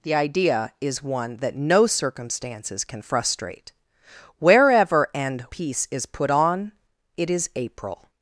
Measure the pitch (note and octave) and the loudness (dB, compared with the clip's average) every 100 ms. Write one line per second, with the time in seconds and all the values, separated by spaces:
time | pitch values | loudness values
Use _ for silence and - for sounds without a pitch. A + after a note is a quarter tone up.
0 | D#3 D3+ D3 F3+ F3 A2+ A2 _ C#3+ B2+ | 0 0 2 2 2 2 -2 _ -6 -4
1 | C#3+ C3 A#2 A#2 B2+ C3 D3 F#3 A3+ - | -4 -4 -4 -6 -6 -4 2 4 4 2
2 | C#3 - A#2+ - B2+ A2 - G2 - G#2+ | -4 -6 -10 -8 -8 -10 -10 -8 -8 -10
3 | - B2+ - - F2+ F2+ - _ _ _ | -4 -2 -2 -6 -8 -12 -20 _ _ _
4 | _ - - _ D#3+ A3+ C#4 A#3+ F#3 D#3+ | _ -20 -20 _ 6 8 8 6 4 2
5 | - C#3+ C3+ C3 B2 - D#3 B2 - C3+ | 0 -2 -4 -6 -10 -8 -6 -6 -6 -8
6 | - - C#3 C#3+ D#3+ F#3 G#3 _ _ _ | -10 -4 0 2 2 0 -6 _ _ _
7 | _ - E3+ F3 - C3 A#2+ - G2+ F2 | _ -6 -2 -2 -4 -6 -8 -8 -12 -12
8 | _ _ | _ _